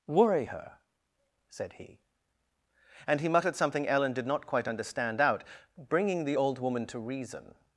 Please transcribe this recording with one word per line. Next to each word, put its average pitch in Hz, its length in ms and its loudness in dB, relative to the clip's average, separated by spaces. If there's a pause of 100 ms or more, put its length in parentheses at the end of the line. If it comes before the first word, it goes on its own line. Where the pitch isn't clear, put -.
"Worry 175 380 6
her!" 82 300 -10 (760)
said - 240 -10
he; - 260 -20 (1080)
and 147 120 2
he 165 80 -2
muttered 170 280 4
something 143 320 0
Ellen 139 260 2
did 120 120 -4
not 143 200 -2
quite 123 220 -2
understand, 113 520 -4
out 135 240 2 (340)
"bringing 175 460 0
the 143 140 0
old 135 240 0
woman 123 280 -2
to 120 120 -10
reason." 117 560 -10 (200)